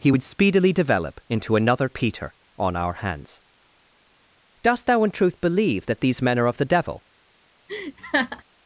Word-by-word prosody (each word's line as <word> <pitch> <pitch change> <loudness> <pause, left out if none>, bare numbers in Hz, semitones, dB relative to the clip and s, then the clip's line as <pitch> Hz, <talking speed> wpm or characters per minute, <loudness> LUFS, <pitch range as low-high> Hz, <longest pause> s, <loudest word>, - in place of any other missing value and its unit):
He 145 - +5
would 135 -2 +4
speedily 195 +1 +4
develop 180 -8 0
into 110 -1 0
another 125 +4 +2
Peter 120 -4 -5 0.2
on 90 -2 -2
our 85 0 -2
hands." 85 -9 -5 1.2
"Dost 240 +1 +2
thou 240 -3 +4
in 215 - +2
truth 185 -2 0
believe 175 - 0
that 115 -2 -3
these 130 -1 +1
men 125 -1 +2
are 120 - +3
of 120 - 0
the 145 - 0
devil?" 175 +3 0
130 Hz, 155 wpm, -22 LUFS, 115-185 Hz, 1.2 s, He